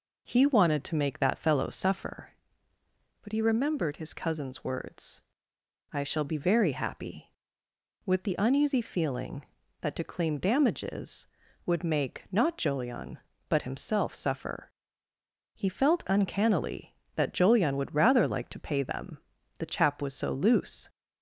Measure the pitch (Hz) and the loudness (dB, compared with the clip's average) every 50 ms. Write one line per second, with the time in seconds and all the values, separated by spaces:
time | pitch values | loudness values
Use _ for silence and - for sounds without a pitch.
0 | _ _ _ _ _ - - 240 269 285 277 214 180 160 151 147 - - 165 151 | _ _ _ _ _ 0 2 4 4 6 6 4 6 4 4 0 0 -2 0 0
1 | 143 143 - - 139 131 - - - 160 151 131 104 - - - - 190 190 - | 0 0 0 0 -2 -2 -2 0 0 2 2 2 2 0 -2 0 0 0 -2 -2
2 | - - - - - - _ _ _ _ _ _ _ _ _ _ _ _ _ _ | -6 -10 -10 -10 -16 -20 _ _ _ _ _ _ _ _ _ _ _ _ _ _
3 | _ _ _ _ _ 208 220 220 220 226 226 226 269 302 311 269 175 151 143 - | _ _ _ _ _ -6 -4 0 2 2 2 2 0 0 0 0 -2 -4 -4 -6
4 | 160 - - - - 165 160 156 143 131 123 - - 131 131 - - - - - | -10 -10 -8 -4 -4 -4 -2 -2 -4 -6 -8 -8 -6 -6 -6 -6 -8 -12 -14 -14
5 | - - - - _ _ _ _ _ _ _ _ _ _ _ _ _ _ - 143 | -16 -16 -16 -18 _ _ _ _ _ _ _ _ _ _ _ _ _ _ -6 -4
6 | 143 - - 160 147 143 156 147 143 180 208 240 214 160 135 131 123 - - _ | -4 -2 -2 -2 0 0 -2 0 2 2 4 4 4 2 0 -2 -4 -6 -6 _
7 | - - - 156 - _ _ _ _ _ _ _ _ _ _ _ _ _ _ _ | -10 -10 -10 -12 -18 _ _ _ _ _ _ _ _ _ _ _ _ _ _ _
8 | _ - 185 185 _ 202 180 - 202 233 269 285 294 277 - 247 214 - - 180 | _ 0 0 0 _ -4 -2 0 2 2 4 4 2 2 2 0 -2 -2 -2 0
9 | 160 147 127 123 117 117 - 160 - _ _ _ _ _ _ _ - 156 - - | 0 0 0 -4 -6 -6 -8 -10 -12 _ _ _ _ _ _ _ -6 -4 -4 -4
10 | 165 - - - 170 160 151 143 - 190 233 294 302 233 147 - - - - - | -6 -6 -2 -2 0 0 0 0 0 0 2 4 2 2 2 -2 -6 -6 -6 -6
11 | - - - - - _ _ _ _ _ _ _ _ - 175 165 - 165 156 147 | -8 -8 -8 -10 -10 _ _ _ _ _ _ _ _ -2 -2 0 0 0 0 0
12 | 143 131 _ - - - - 190 254 339 330 - - 151 139 135 123 120 120 - | 0 -2 _ -14 -12 -2 0 2 2 2 0 0 -2 -2 0 0 -4 -6 -6 -8
13 | - - - - _ _ _ _ _ _ 165 151 - - 135 - - - 214 208 | -8 -10 -12 -14 _ _ _ _ _ _ 0 0 0 -2 -8 -8 -4 -2 0 0
14 | 156 - - - - 143 135 - - - - - - _ _ _ _ _ _ _ | 0 0 -4 -4 -4 -4 -4 -4 -6 -8 -8 -8 -12 _ _ _ _ _ _ _
15 | _ _ _ _ _ _ _ _ _ _ _ _ - 190 - - 269 294 339 339 | _ _ _ _ _ _ _ _ _ _ _ _ -2 -2 0 2 2 2 2 2
16 | - - 190 202 196 - - - 208 226 208 143 - 64 64 - - - _ _ | 0 0 2 2 2 0 0 0 2 2 2 2 0 -2 -6 -8 -12 -16 _ _
17 | _ _ _ - 143 - - - 180 196 240 226 180 143 135 139 139 - 156 190 | _ _ _ -2 -2 -2 2 4 6 6 6 4 4 2 0 -2 -4 -2 0 2
18 | 165 226 277 247 170 123 107 107 - _ - - - - 143 139 135 - - - | 4 4 4 4 2 2 0 -4 -4 _ -12 -14 -6 -2 -2 -2 -2 -2 -4 -6
19 | - - - - _ _ _ _ _ _ _ _ - - - - 175 147 - - | -6 -8 -12 -14 _ _ _ _ _ _ _ _ -8 -6 0 0 0 0 2 -2
20 | 143 139 - - - 139 135 135 151 220 247 202 - - - - - - _ _ | -6 -6 -4 -4 -4 -4 -2 2 2 4 4 4 2 -2 -10 -10 -12 -14 _ _
21 | _ _ _ _ | _ _ _ _